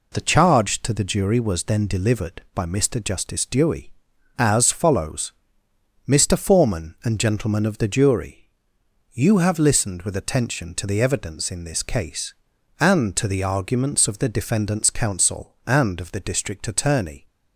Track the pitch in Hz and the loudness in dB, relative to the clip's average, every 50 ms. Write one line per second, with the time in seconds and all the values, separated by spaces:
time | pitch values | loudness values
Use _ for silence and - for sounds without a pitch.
0 | _ _ - - - - - 147 170 185 156 120 104 - - - - - 107 104 | _ _ -6 -4 -2 2 4 6 6 6 6 4 2 0 -4 -4 -4 -6 -4 -2
1 | 101 90 - 104 95 98 113 123 117 107 90 87 - - 110 104 104 98 101 92 | -4 -2 0 -2 0 2 0 0 0 -2 -4 -4 -2 -2 0 0 0 0 -2 0
2 | 92 117 123 107 90 78 _ - - _ _ - 90 82 87 104 - - - 123 | 0 0 0 0 -2 -10 _ -16 -20 _ _ -6 -6 -4 -2 -2 -2 -2 -4 -6
3 | 104 - 92 - - - - - - _ - 131 160 160 - 71 - - - _ | -6 -6 -6 -6 -6 -8 -6 -6 -6 _ 0 2 2 2 0 -4 -8 -16 -20 _
4 | _ _ _ _ _ _ _ - 123 107 104 120 123 - - - - 165 139 95 | _ _ _ _ _ _ _ 0 2 2 4 4 2 2 0 2 2 2 4 2
5 | 78 78 - - - - _ _ _ _ _ _ _ _ _ _ _ _ _ _ | 0 -4 -8 -10 -10 -10 _ _ _ _ _ _ _ _ _ _ _ _ _ _
6 | _ - 131 147 - - 196 170 - - 196 185 156 113 92 80 80 82 - _ | _ 2 4 4 4 4 2 0 4 4 6 6 6 4 2 -4 -6 -10 -14 _
7 | - 120 113 101 - 110 107 104 - 107 104 107 107 110 107 - 117 101 - 131 | -4 -4 -2 0 0 0 0 0 -2 -2 0 0 0 -2 -2 -2 -4 -2 2 4
8 | 139 139 123 92 - - - _ _ _ _ _ _ _ _ _ _ _ _ _ | 4 4 4 2 -4 -10 -18 _ _ _ _ _ _ _ _ _ _ _ _ _
9 | _ _ _ 120 127 190 220 190 170 185 175 160 151 147 135 - - 104 90 87 | _ _ _ 2 4 4 6 6 4 2 2 4 4 4 4 2 0 -2 -8 -6
10 | 87 107 92 98 - - - 131 120 107 - - 87 82 85 - - 98 101 104 | -8 -6 -6 -4 -6 -2 -2 -2 -2 -2 -6 -10 -10 -8 -8 -8 -4 -2 0 0
11 | 120 131 147 110 - 82 78 76 - - 95 87 85 82 78 - - - - 120 | 2 0 0 -2 -4 -12 -10 -8 -8 -8 -8 -8 -10 -8 -8 -8 -4 -2 -2 -4
12 | 87 73 - - - - _ _ _ _ _ _ _ _ _ _ 151 180 202 165 | -4 -4 -8 -10 -10 -10 _ _ _ _ _ _ _ _ _ _ 2 4 4 4
13 | 120 98 87 - - 101 98 95 95 95 98 98 98 - 127 120 131 143 147 - | 2 0 -2 -2 -2 -2 -2 -2 -2 -2 -2 -2 -2 -2 -2 0 0 -2 0 0
14 | - - 107 - 147 123 104 107 - - 117 107 104 98 107 107 - - - - | 0 0 0 -4 -4 -2 -2 -4 -2 -2 -2 -2 0 -2 -2 0 -2 -2 0 0
15 | 120 107 98 87 - - - - - _ _ _ _ - 123 147 135 101 90 85 | -2 -2 0 0 -2 -2 -2 -6 -12 _ _ _ _ 2 2 2 2 2 -2 -4
16 | 90 - - 101 - - 90 - - - 101 - - 117 101 - - 143 147 131 | -8 -8 -8 -8 -6 -4 -6 -4 -6 -6 -10 -8 -8 -4 -4 -2 0 2 0 0
17 | 95 78 71 - _ _ _ _ _ _ _ | -2 -4 -10 -18 _ _ _ _ _ _ _